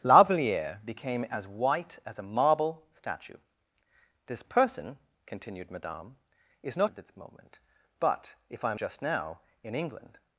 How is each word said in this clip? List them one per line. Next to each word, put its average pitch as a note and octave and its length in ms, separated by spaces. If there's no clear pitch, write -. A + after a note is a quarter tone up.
La C3+ 200
Valliere G#2+ 600
became A#2+ 420
as G#2 220
white C3 580
as A2+ 120
a G#2 60
marble D3+ 680
statue. - 460
"This A#2+ 180
person," C#3 540
continued F#2 460
Madame, E2+ 460
"is B2+ 140
not G3+ 160
at - 80
this - 200
moment; - 440
but, - 340
if A#2 140
I A2+ 80
am G#2 80
just G#2 280
now, G#2 380
in A2 100
England." - 460